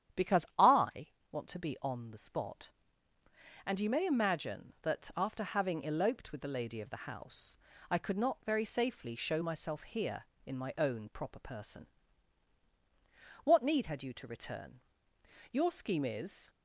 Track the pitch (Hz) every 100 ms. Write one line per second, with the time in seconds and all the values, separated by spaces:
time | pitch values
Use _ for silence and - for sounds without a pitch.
0 | _ - 180 180 - - 202 269 120 -
1 | 156 _ _ 151 - 180 165 - 139 123
2 | 117 117 - 156 101 - - _ _ _
3 | _ _ _ - - - - 190 208 269
4 | 370 254 202 165 120 101 - - 160 -
5 | - - 208 - 196 208 190 160 156 156
6 | 202 254 - 143 143 135 117 113 104 -
7 | - 107 - - - - _ - - 175
8 | - 190 247 - - 214 220 - 247 -
9 | 120 117 - 160 170 160 - 151 - 226
10 | 147 101 - _ - 131 131 - 147 117
11 | 107 - 135 - - 113 - - - _
12 | _ _ _ _ _ _ _ _ _ _
13 | _ - - - - 330 254 311 190 143
14 | 135 120 120 117 - 110 80 127 _ _
15 | _ _ _ - - 247 339 - - 165
16 | 135 107 165 - - _